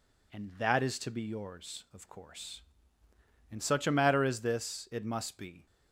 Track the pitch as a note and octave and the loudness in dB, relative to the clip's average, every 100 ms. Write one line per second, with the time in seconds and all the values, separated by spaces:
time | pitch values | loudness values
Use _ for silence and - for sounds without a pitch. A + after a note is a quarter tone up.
0 | _ _ _ G#2 G2+ F#2 A2 B2+ C3 A#2+ | _ _ _ -12 -12 0 4 6 4 -2
1 | - A#2 G#2+ A2 G2 F2 - - - F#2 | -6 -4 -4 -6 -8 -10 -14 -14 -16 -20
2 | - - D#2+ - - - - _ _ _ | -18 -18 -16 -14 -12 -14 -18 _ _ _
3 | _ _ _ _ _ A2 - C#3+ D3+ C#3+ | _ _ _ _ _ -6 0 2 4 6
4 | C#3 C#3 C3+ A#2 A#2 A#2 - - - A#2 | 6 6 4 2 0 0 -4 -10 -8 -8
5 | G#2+ A2+ - - F#2 F2 D2 _ _ | -4 -4 -6 -10 -14 -14 _ _ _